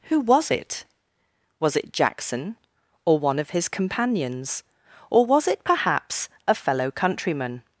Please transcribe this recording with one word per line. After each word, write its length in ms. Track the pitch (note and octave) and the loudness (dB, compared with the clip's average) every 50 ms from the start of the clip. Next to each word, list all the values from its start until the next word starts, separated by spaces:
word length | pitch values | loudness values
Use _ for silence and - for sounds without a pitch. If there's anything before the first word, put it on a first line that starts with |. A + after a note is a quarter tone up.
| _ | _
Who 160 | - D#4+ D#4 | 0 0 0
was 320 | B3 A3 B3 D4+ D4+ - | 4 4 4 4 4 0
it? 340 | B2+ - - _ - - - _ _ _ _ _ _ _ _ _ _ _ _ _ _ _ | -2 -4 -4 _ -14 -14 -14 _ _ _ _ _ _ _ _ _ _ _ _ _ _ _
Was 160 | D#3+ D3+ C#3 | -2 0 0
it 180 | D#3 - - - | 0 -4 -4 0
Jackson, 600 | - D3 A#2 - - - - B2 A#2+ C#3+ G3 A#3 _ _ _ _ _ _ _ _ _ _ | 0 0 0 0 -6 -8 -8 -6 -6 -6 -8 -12 _ _ _ _ _ _ _ _ _ _
or 140 | F3 D#3+ D3+ | 2 2 2
one 200 | C#3+ C#3 C3+ C#3+ | 2 0 0 -2
of 120 | D3+ - | -4 -2
his 180 | - F3 E3 - | -4 -4 -4 -2
companions, 920 | - - F#3+ F#3+ - - A#3+ B3 A#3+ F#3 C#3 B2 B2+ B2+ C3+ C3 - - _ _ _ _ _ _ - - - _ | -4 -4 -4 -2 -2 -2 -2 0 0 -2 -2 -4 -6 -8 -8 -8 -10 -10 _ _ _ _ _ _ -20 -20 -10 _
or 160 | - D3 F#3+ | 4 4 4
was 220 | A3+ C4+ D4+ - | 6 2 2 2
it 160 | - G4 _ _ | 0 -4 _ _
perhaps 680 | - F4 - - F3+ D3+ - - _ - - - - _ _ _ | 0 0 2 2 0 0 -2 -2 _ -8 -8 -8 -10 _ _ _
a 80 | - G#3+ | 0 0
fellow 360 | - - - C3+ C3 B2+ C3+ | 2 0 -2 0 0 -2 -4
countryman? 720 | - - - F3+ F#3 B2 - F#3 D#3 C#3 B2+ B2 B2 B2 _ _ _ _ | -2 0 -2 0 0 -2 -4 -4 -4 -4 -4 -6 -8 -10 _ _ _ _